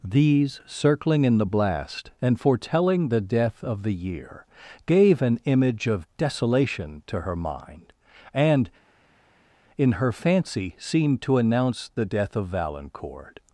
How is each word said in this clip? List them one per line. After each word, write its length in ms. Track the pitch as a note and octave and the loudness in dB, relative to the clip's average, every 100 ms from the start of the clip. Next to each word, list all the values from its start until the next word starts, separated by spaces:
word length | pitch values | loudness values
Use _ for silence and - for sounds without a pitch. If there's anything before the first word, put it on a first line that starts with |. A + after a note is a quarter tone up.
These, 580 | F#2+ C3+ D3+ C#3+ C#3+ - | 2 4 4 4 0 -6
circling 600 | - - D3 D3 D#3+ D3+ | -18 0 0 2 0 2
in 120 | C3 A2+ | 4 2
the 80 | |
blast 680 | G2+ G#2 G2+ D#2 - - - _ | 2 0 0 -2 -6 -14 -16 _
and 180 | B2+ A#2 | -2 2
foretelling 680 | C#3+ B2 - D#3+ F#3 F#3 D3+ | 2 0 0 0 2 0 0
the 120 | A#2 | -2
death 420 | G2 A#2 A#2 - | 0 0 0 -4
of 200 | C3 G#2 | -8 -4
the 100 | G#2+ | -4
year, 520 | F#2 F#2 E2 - - _ - - - | -4 -6 -8 -12 -20 _ -20 -20 -14
gave 360 | - F3+ G3+ D3+ | 0 4 6 6
an 180 | B2+ A#2 | 2 2
image 420 | - C3 C3 A2+ A#2 | 2 2 2 0 -2
of 200 | G2+ D#2 - | -4 -6 -4
desolation 840 | D3 - A#2 B2+ C#3+ - D#2 D2+ - | -4 -2 0 2 0 -2 -10 -12 -8
to 140 | F#2+ | -6
her 140 | F#2 | -4
mind, 580 | E2+ E2 C#2 - D#2+ - _ _ - - | -4 -4 -6 -12 -20 -20 _ _ -20 -6
and, 360 | C3+ D#3 C#3+ A#2 _ _ _ _ _ _ _ _ _ _ - | 0 2 2 0 _ _ _ _ _ _ _ _ _ _ 0
in 160 | C3 | 0
her 180 | F#2+ B2 | 2 -2
fancy, 600 | - E3+ F#3 - A#2 F#2+ - | 0 0 0 0 -6 -6 -10
seemed 440 | - D#3+ D3 C3 | -2 0 2 0
to 160 | - C3 | 2 2
announce 520 | A2+ A#2 B2+ A2+ - | 4 2 0 -2 -8
the 160 | - | -6
death 320 | G#2 G#2+ G2+ A2 | -4 -2 -2 -4
of 120 | F#2 | -4
Valancourt. 920 | F2+ D#2+ D2 C#2+ - D2 C2+ - - _ | -4 -4 -8 -12 -14 -14 -14 -18 -20 _